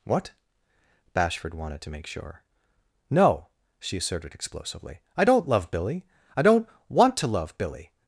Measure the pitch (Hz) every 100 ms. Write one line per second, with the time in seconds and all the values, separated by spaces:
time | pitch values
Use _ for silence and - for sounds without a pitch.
0 | - 143 - _ _ _ _ _ _ _
1 | _ - 85 - 80 80 80 73 - 76
2 | - - 76 - _ _ _ _ _ _
3 | _ 151 185 87 - _ _ _ - 92
4 | - 87 80 - - 80 - 85 - -
5 | _ - 208 254 151 110 85 85 95 175
6 | _ _ _ - 180 226 226 _ _ 135
7 | 254 254 127 101 78 - 87 65 85 _